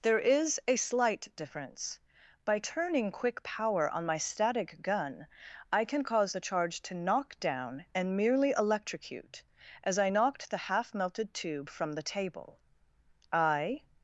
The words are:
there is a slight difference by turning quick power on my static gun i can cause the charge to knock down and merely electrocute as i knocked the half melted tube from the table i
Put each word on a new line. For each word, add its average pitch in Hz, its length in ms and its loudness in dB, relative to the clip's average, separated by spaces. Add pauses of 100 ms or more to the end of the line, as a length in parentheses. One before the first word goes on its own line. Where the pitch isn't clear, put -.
there 226 160 4
is 294 480 4
a 254 100 4
slight 240 580 0
difference - 640 -10 (440)
by 214 140 2
turning 285 540 0
quick - 320 -2
power 208 440 0
on 170 160 -2
my 165 140 0
static 214 640 -2
gun 202 460 -2 (440)
i 220 140 4
can 285 180 -2
cause 214 300 2
the 190 120 -4
charge 175 420 -2
to - 120 -10
knock 190 440 0
down 131 560 -4
and 185 200 0
merely 262 360 4
electrocute 208 920 -2 (400)
as 190 140 0
i 196 140 4
knocked 220 420 2
the - 160 -4
half 214 260 0
melted 202 400 -2
tube 147 360 -6
from 156 240 -4
the 156 100 -4
table - 560 -6 (720)
i 160 520 2 (200)